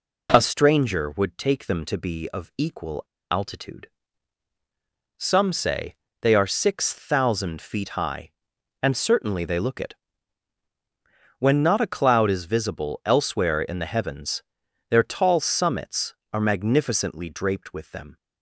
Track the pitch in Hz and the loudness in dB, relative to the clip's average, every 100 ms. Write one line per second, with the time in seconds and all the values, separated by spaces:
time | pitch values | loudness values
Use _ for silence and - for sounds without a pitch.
0 | _ _ - 120 - - 147 156 127 90 | _ _ 4 4 6 4 6 6 2 0
1 | 73 78 95 - 135 139 - 87 78 95 | -2 -2 -2 0 -2 -2 -2 -4 -2 -4
2 | 90 82 80 95 85 - 156 - 82 76 | -4 -6 -6 -8 -10 -6 -6 -6 -8 -8
3 | - _ _ 92 101 - - - - _ | -10 _ _ -4 -4 -10 -14 -16 -20 _
4 | _ _ _ _ _ _ _ _ _ _ | _ _ _ _ _ _ _ _ _ _
5 | _ _ - 185 202 165 - 71 78 _ | _ _ 0 2 2 0 -2 -4 -6 _
6 | _ _ 117 107 98 - 208 - - - | _ _ 4 4 4 0 -2 -2 -6 -6
7 | - 143 131 104 95 80 - 104 101 - | -2 0 2 0 -4 -8 -6 -6 -6 -4
8 | 80 71 - _ _ _ _ _ 135 131 | -4 -6 -14 _ _ _ _ _ -2 0
9 | - 233 107 92 82 87 113 - - - | 0 0 0 -2 0 -2 -2 -6 -10 -10
10 | _ _ _ _ _ _ _ _ _ _ | _ _ _ _ _ _ _ _ _ _
11 | _ _ _ _ 135 143 156 214 240 - | _ _ _ _ 2 4 4 2 0 2
12 | 131 120 107 92 85 113 110 80 76 69 | 4 6 4 0 -2 -2 -2 -4 -6 -4
13 | 101 131 - - 87 78 - 90 82 110 | 2 2 2 -2 0 0 -2 -6 -4 -4
14 | 87 71 73 - _ _ _ _ _ 117 | -4 -8 -10 -10 _ _ _ _ _ 2
15 | - - 185 175 - - 175 98 - - | 2 0 2 2 0 -2 0 -2 -6 -8
16 | - _ _ 107 107 98 104 139 143 110 | -8 _ _ -2 0 0 2 2 2 -2
17 | 92 80 85 - 95 98 - - - - | -4 -6 -10 -2 -2 -2 -6 -12 -12 -14
18 | 73 71 _ _ | -14 -20 _ _